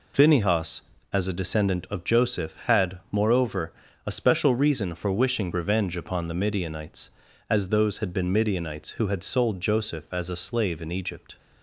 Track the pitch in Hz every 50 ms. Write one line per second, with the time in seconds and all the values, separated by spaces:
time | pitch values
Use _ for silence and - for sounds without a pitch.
0 | _ _ - - 143 156 156 123 101 101 87 82 80 - - - _ _ - _
1 | _ _ - 98 90 95 87 90 90 - - 107 104 98 92 90 - - 98 87
2 | - - 113 117 123 - - - 82 78 - - - - 117 104 95 87 92 90
3 | - _ - 104 104 110 120 127 127 110 98 95 82 82 _ - - - _ _
4 | _ 104 - - - 127 127 - - 139 123 120 143 151 139 - 104 87 85 -
5 | - 101 95 104 127 127 - - 101 90 85 87 82 92 107 113 104 90 87 87
6 | 82 - 92 87 85 82 82 87 98 107 101 98 87 80 78 78 78 78 - -
7 | - - _ _ _ _ _ _ _ _ 107 107 98 90 104 107 107 107 98 -
8 | 107 92 90 95 90 90 95 107 113 107 98 90 85 80 76 78 - - - -
9 | 110 95 101 92 - - - 131 123 117 101 92 - - 107 110 110 - - 80
10 | - _ 92 90 87 87 90 - - - - 117 110 92 85 78 85 80 87 95
11 | 90 - 85 80 _ - - _ _ _ _ _